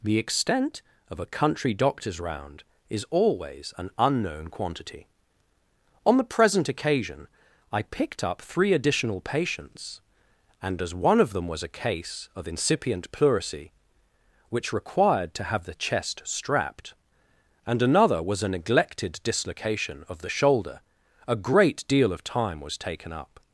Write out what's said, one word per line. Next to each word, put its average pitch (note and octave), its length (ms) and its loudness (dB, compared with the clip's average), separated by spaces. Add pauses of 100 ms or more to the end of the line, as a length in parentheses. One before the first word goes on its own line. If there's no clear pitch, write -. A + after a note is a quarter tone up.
The G#2 140 4
extent C4 640 0 (300)
of - 80 -8
a F2 80 -6
country D3 480 0
doctor's A2 440 0
round D2 440 -8 (260)
is G#2+ 220 -6
always A2 680 0
an F2+ 220 -8
unknown G#2 480 2
quantity. E2+ 600 -10 (960)
On A#3+ 120 8
the C4 60 4
present G3+ 440 4
occasion A2 600 -2 (440)
I G#2+ 120 0
picked - 400 -4
up F2+ 180 -2
three G3 320 2
additional B2+ 480 0
patients, - 800 -6 (580)
and F#2+ 220 -4
as F2 140 -4
one D#3+ 240 4
of C3+ 140 2
them F2 140 -2
was E2 140 -6
a - 160 -10
case - 580 -6
of F2+ 120 -10
incipient F#2 640 -2
pleurisy, F#2+ 600 0 (760)
which - 240 -4
required A2+ 600 2
to - 80 -6
have F#2 220 -2
the E2+ 100 -10
chest - 500 -4
strapped, - 680 -4 (720)
and A#2+ 160 2
another C3+ 400 6
was G2 180 -2
a G#2 80 0
neglected F#2+ 760 0
dislocation G2 840 -4
of E2+ 120 -10
the F2+ 100 -8
shoulder, B2 500 2 (480)
a A#2+ 80 2
great C3+ 520 4
deal C3 260 4
of E2 100 -10
time F#2+ 380 -2
was D2 160 -8
taken E2 340 -8
up. D#2 280 -12 (140)